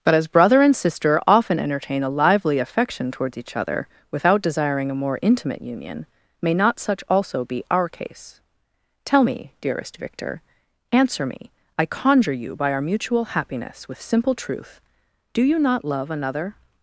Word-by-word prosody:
But - - +5
as 160 0 +2
brother 180 - +7
and 280 -1 +7
sister 155 -5 +1
often 195 -4 +5
entertain 140 -1 -3
a 135 - -2
lively 150 +2 +3
affection 130 - -2
towards 130 -1 -6
each 120 - -12
other - - -4 0.2
without 175 +8 +3
desiring 145 -5 -1
a 135 0 -4
more 135 -2 -3
intimate 240 +5 +1
union, - - -11 0.3
may 165 -1 +1
not 215 +7 +2
such 205 -2 -3
also 185 -10 0
be 125 0 -6
our 180 -1 +2
case? - - -14 0.6
Tell 280 -1 +5
me, 250 - -1
dearest - - -6
Victor. - - -9 0.5
Answer 260 +1 +3
me, - - -10 0.3
I - - +2
conjure 265 - +3
you 120 -3 -8
by 145 -1 -1
our 135 0 -2
mutual 220 - -1
happiness, - - -6
with - - -12
simple 235 +3 0
truth, 235 - -9 0.5
Do 235 - +2
you 305 +5 +3
not 250 - +1
love 140 0 -4
another? 150 +6 -5
170 Hz, 170 wpm, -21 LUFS, 140-230 Hz, 0.6 s, brother